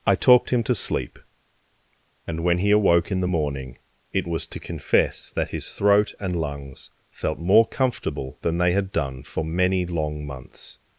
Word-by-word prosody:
I 100 - +5
talked 125 +4 +5
him 120 -2 +2
to 125 - +1
sleep, - - -1 1.1
and 80 0 -4
when 85 0 +3
he 100 +3 +1
awoke 100 -4 +4
in 95 -1 0
the 90 - 0
morning 70 -7 -2 0.3
it 95 - 0
was 85 -1 -1
to - - -6
confess - - 0
that - - -1
his - - -3
throat 105 +1 +3
and 90 -3 -2
lungs 70 -3 -6 0.2
felt 80 - -3
more 95 +7 +5
comfortable 125 - -2
than 85 +1 -1
they 90 0 +3
had 100 0 -1
done 70 -3 -2
for 80 - -4
many 90 +3 +1
long 75 -3 -3
months. 65 -3 -9
85 Hz, 175 wpm, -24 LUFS, 75-100 Hz, 1.1 s, I